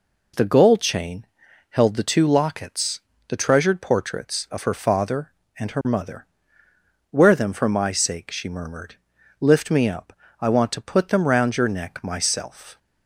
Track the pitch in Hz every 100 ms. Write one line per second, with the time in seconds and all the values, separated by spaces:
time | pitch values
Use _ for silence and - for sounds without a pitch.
0 | _ _ _ - 104 127 202 220 - 92
1 | 87 92 - _ _ _ _ - 113 110
2 | - - 156 143 151 - 87 - - -
3 | _ _ _ 120 - 135 175 185 - 110
4 | - - - - - - - 98 - 98
5 | 101 131 147 _ _ - 107 139 127 113
6 | 92 - _ _ _ _ _ _ _ _
7 | _ 139 190 180 104 95 110 104 98 95
8 | - 85 - - 92 90 82 82 80 -
9 | _ _ _ _ 143 151 - 156 117 87
10 | - _ _ _ 117 120 117 - - 185
11 | 185 196 156 123 120 117 120 92 87 -
12 | 95 90 - - 76 - - - _ _